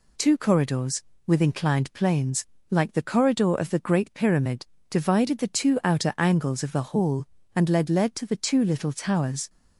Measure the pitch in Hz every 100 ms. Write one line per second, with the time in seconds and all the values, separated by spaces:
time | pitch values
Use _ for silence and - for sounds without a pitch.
0 | _ - 294 302 - 175 139 131 127 -
1 | - - - 165 160 - 160 139 135 -
2 | 190 156 131 131 - - _ 175 156 -
3 | - 226 269 233 196 175 160 170 - 175
4 | 208 - 220 160 127 123 - - _ 156
5 | 156 196 254 262 226 - 277 262 185 165
6 | 156 - 175 175 143 131 139 147 131 214
7 | 175 135 135 - _ 180 170 170 160 170
8 | 226 - 233 214 - 269 208 156 151 143
9 | - 190 131 135 - _ _